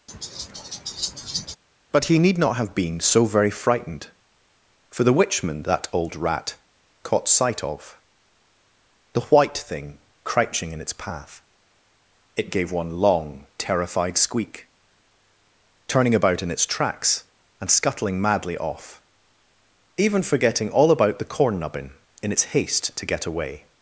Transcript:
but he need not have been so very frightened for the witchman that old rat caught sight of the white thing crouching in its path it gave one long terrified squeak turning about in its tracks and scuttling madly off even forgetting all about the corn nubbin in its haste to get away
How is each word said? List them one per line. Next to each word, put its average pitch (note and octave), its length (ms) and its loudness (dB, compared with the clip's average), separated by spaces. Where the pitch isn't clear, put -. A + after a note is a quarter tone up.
but C#3+ 140 2
he E3 120 4
need F3+ 200 4
not B2+ 180 2
have A#2 180 -4
been E2 260 -2
so A#2 240 4
very G#2 260 4
frightened - 580 -2
for - 120 -4
the B2 120 6
witchman F2 500 0
that - 280 0
old E2+ 220 -2
rat D#2+ 400 -4
caught - 260 0
sight - 360 2
of - 340 -10
the A#2+ 100 0
white C#3+ 360 6
thing D2 400 -10
crouching - 500 -2
in D#2+ 80 -10
its D#2 120 -8
path - 500 -12
it - 160 -4
gave F2+ 200 -2
one E2 200 -4
long E2 540 0
terrified F2+ 580 -2
squeak - 520 -4
turning B2 260 4
about F#2 280 2
in F2 80 -4
its D#2+ 140 -2
tracks - 600 -2
and F#2+ 100 -6
scuttling G2 520 0
madly F#2+ 340 0
off - 460 -8
even G3+ 240 2
forgetting A#2 480 2
all C3+ 200 6
about G#2+ 280 4
the A2 60 -6
corn A2+ 340 0
nubbin D2 320 -6
in G#2 100 -2
its - 260 -2
haste - 400 -2
to G2 100 -8
get E2+ 200 -4
away D#2+ 420 -6